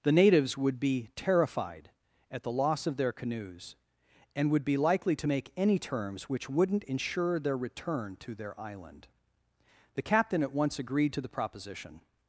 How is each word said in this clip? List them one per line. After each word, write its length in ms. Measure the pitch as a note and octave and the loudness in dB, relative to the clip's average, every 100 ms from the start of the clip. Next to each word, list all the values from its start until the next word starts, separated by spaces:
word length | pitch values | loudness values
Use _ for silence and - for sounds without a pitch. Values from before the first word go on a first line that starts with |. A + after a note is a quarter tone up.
The 80 | D3 | 6
natives 460 | D#3+ G3+ E3+ C3+ C#3 | 8 8 8 4 0
would 220 | C3+ B2+ | 0 0
be 300 | C#3 C3 A2+ | 0 0 -4
terrified 760 | - - F3+ D3+ - F2+ E2 - _ _ _ _ | -6 2 4 2 -2 -4 -8 -18 _ _ _ _
at 140 | B2+ | -8
the 80 | B2 | -4
loss 360 | A#2+ C#3+ D#3 E3 | 0 0 0 -2
of 100 | C3+ | 0
their 140 | C3 | -2
canoes, 640 | - A#2+ A#2 G2 F2+ - - _ _ _ _ _ | -2 -6 -6 -8 -12 -18 -20 _ _ _ _ _
and 140 | - D3 | -2 2
would 160 | D3+ | 2
be 120 | C3+ C#3 | 2 2
likely 380 | D#3 F#3+ G3 D3+ | 2 2 0 0
to 100 | D3+ | 0
make 260 | C#3 - - | -2 -4 0
any 220 | G3+ G3 | 2 2
terms 520 | - B2 G2+ F#2+ - | 0 -4 -4 -8 -6
which 180 | C3 - | -6 -2
wouldn't 360 | C#3 F#3 G3+ | 0 2 0
ensure 560 | - C3 - - F3 E3+ | -2 -6 -4 -2 0 0
their 180 | C#3+ C3+ | -2 -2
return 580 | A#2+ - - D3 G#2 F#2+ | -4 -6 -4 -4 -6 -10
to 180 | - | -12
their 240 | G#2+ G#2 - | -10 -10 -10
island." 480 | G#2+ G2+ E2 D2 - _ _ _ _ _ _ _ _ | -10 -10 -14 -18 -20 _ _ _ _ _ _ _ _
The 80 | - | -8
captain 400 | - G#3+ A3 F3 | 2 2 4 0
at 120 | C#3 | 0
once 240 | C#3 D3 - | 2 0 0
agreed 340 | A#2+ C#3 D3 | -2 0 0
to 80 | D3 | -2
the 60 | B2 | -6
proposition. 760 | - A2 G#2 G2+ F#2 - D#2 _ _ | -4 -6 -6 -12 -12 -14 -18 _ _